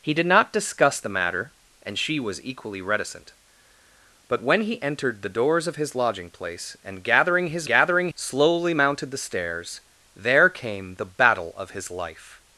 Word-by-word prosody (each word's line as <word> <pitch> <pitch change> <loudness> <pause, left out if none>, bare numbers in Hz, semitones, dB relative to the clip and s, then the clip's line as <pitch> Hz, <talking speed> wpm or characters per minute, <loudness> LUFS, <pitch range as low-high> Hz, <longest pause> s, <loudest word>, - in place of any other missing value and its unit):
He 150 - -2
did 165 +1 +2
not 195 +5 +6
discuss 205 -9 +1
the - - -8
matter, 95 -3 -2 0.3
and 100 - -9
she 155 +9 -1
was 105 -8 -7
equally 105 -7 -10
reticent; 105 +3 -5 1.0
but - - -2
when 200 - +3
he 225 +1 -5
entered 135 -7 -4
the 100 - -5
doors 165 - +1
of 170 - -4
his 150 -3 -5
lodging 110 -9 -3
place - - -11
and, 95 -1 -14
gathering 180 - +4
his 165 -1 -6
gathering, 180 +2 +4
slowly 170 +5 +1
mounted 140 0 +1
the 135 - -9
stairs, 85 -5 -6 0.3
there 125 - +6
came 100 - -10
the - - -7
battle 90 +1 +3
of - - -11
his - - -9
life. - - -12
140 Hz, 170 wpm, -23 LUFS, -, 1.0 s, not